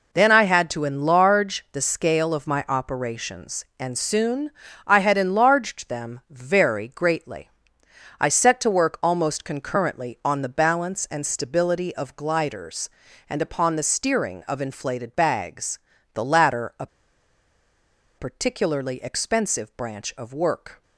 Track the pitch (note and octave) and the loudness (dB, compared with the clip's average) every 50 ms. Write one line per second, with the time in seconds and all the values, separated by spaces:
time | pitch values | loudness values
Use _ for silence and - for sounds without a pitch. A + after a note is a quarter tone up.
0 | _ _ _ E3 G3+ A3 A3 A3 G#3+ F#3 F#3 F3 F3 D#3 - D#3+ D3 C#3+ C#3 C#3 | _ _ _ 4 6 6 8 6 6 6 4 2 2 0 -4 -4 -4 -4 -2 -2
1 | C#3+ D#3+ E3+ F3+ F#3 G3 G3+ G#3 G3+ G3 G3 - _ _ - C#3+ - - - - | 2 4 6 6 6 6 6 4 0 -2 -6 -12 _ _ -8 -6 -4 -4 -4 0
2 | - E3 D#3+ D#3+ D#3+ E3 D#3+ D3 - D#3 C#3+ C#3+ - - C3+ C3 B2+ - C#3 B2+ | 0 2 2 2 2 0 -2 -4 -2 -2 -2 -2 -2 -2 -2 -2 -2 -4 -8 -6
3 | B2+ A#2 A2+ A2+ - - F#2+ F2 - - - - - _ _ _ B2+ B2+ B2 - | -6 -6 -6 -8 -10 -10 -10 -12 -14 -10 -12 -12 -12 _ _ _ -8 -6 -6 -6
4 | - - G#3 G#3+ A3+ A#3 B3 C#4 D4 D4 _ - - - - - - - G3+ G3+ | -4 -2 0 0 0 0 -2 -4 -6 -8 _ -16 -20 -20 -20 -18 2 4 4 6
5 | F#3 G#3 G3+ G3 F#3+ F#3 F#3+ G#3+ A#3+ C4 C#4 C#4+ A3 - - - - _ B2 A#2+ | 6 4 4 4 2 2 4 4 6 6 6 4 2 -4 -12 -14 -10 _ -8 -8
6 | A#2 A#2 A#2+ B2 _ _ C#3+ B2 B2 C3 F#3+ G3 F3 C3 A2 G#2 G#2+ B2 _ - | -8 -10 -12 -14 _ _ -20 -20 -4 2 4 4 4 4 2 -2 -6 -8 _ 0
7 | F3 F3 E3 - _ B2 A2 D2 - _ _ _ _ _ _ _ _ _ _ - | 0 0 0 0 _ -12 -14 -14 -14 _ _ _ _ _ _ _ _ _ _ -20
8 | - - - _ - D3 - - - B3 B3+ B3 - A#3 G3 F3+ E3 D#3+ - - | -20 -20 -4 _ 0 0 2 4 4 4 4 4 0 2 4 4 2 2 0 0
9 | - E3+ F3 F3 E3 D3+ D3 - - - D3+ C#3+ - - - G3+ F3+ D3+ - - | 0 0 2 2 0 -2 -2 -4 -8 -8 -8 -8 -6 -2 0 0 0 0 -2 -4
10 | B2+ B2 A#2 _ _ C#3+ C#3+ C#3 C3+ B2+ C3+ - D#3 D#3+ E3+ E3+ F3 F3+ F#3+ - | -10 -10 -10 _ _ -2 0 0 -4 -4 0 2 2 2 2 0 -2 -6 -6 -8
11 | - - D#3 D3 D3 - - - C#3+ A#2+ C#3+ E3+ F3 F3 F3 E3+ F3+ F3 - - | -8 -8 -8 -8 -6 -6 -6 -6 -6 -2 0 0 2 2 0 -2 -4 -6 -6 -8
12 | C#3 - _ - D3 D3+ D#3+ D#3+ D#3 C#3+ A#2 G2 E2+ D#2+ - - - - _ _ | -10 -10 _ -8 -6 -2 -2 0 -2 -2 -4 -10 -14 -12 -10 -12 -12 -12 _ _
13 | _ - - - _ _ C#3 D3 C#3+ - - - F3 E3 D#3+ D#3 D3 - - - | _ -20 -20 -20 _ _ -6 -6 -6 -6 -2 -2 0 0 0 -2 -2 -2 -4 -2
14 | - C4+ C#4 A3+ C#3+ G2 F2+ F2+ - - C#3 C3+ C#3+ C3+ - - - C#3 B2+ B2 | -2 0 0 0 -2 -4 -8 -12 -8 -8 -6 -6 -6 -8 -8 -6 -6 -6 -4 -4
15 | A#2+ A#2+ _ - E3 D#3 B2+ G#2+ F2+ E2+ - - - - - _ _ _ _ _ | -8 -6 _ 2 2 2 2 -2 -4 -8 -10 -10 -10 -10 -10 _ _ _ _ _
16 | _ _ _ A2 A2+ C3+ D#3 E3 D#3+ C#3 B2 A#2+ A#2 - _ - C3 _ _ _ | _ _ _ -6 -2 2 4 4 6 4 4 -2 -6 -8 _ -12 -12 _ _ _
17 | _ _ _ _ _ _ _ _ _ _ _ _ _ _ _ _ _ _ _ _ | _ _ _ _ _ _ _ _ _ _ _ _ _ _ _ _ _ _ _ _
18 | _ _ _ _ - B2+ _ _ - B3+ B3 - G#3 E3+ D3+ C#3 C3 C3 B2+ C3 | _ _ _ _ -12 -12 _ _ -4 -4 -2 0 -2 0 0 -2 -4 -6 -8 -6
19 | - B2+ - - - _ A3 A3+ G#3+ - - B2 G#2+ - _ - B2 A2+ G#2+ G#2 | -8 -8 -6 -6 -4 _ 0 0 0 -2 -4 -4 -6 -10 _ -8 -8 -8 -8 -10
20 | - - - - A#2+ A2+ C3 C#3+ F3 D#3+ A#2+ - _ - - _ _ _ _ | -12 -12 -12 -12 -14 -12 -4 -2 0 0 0 -2 _ -20 -20 _ _ _ _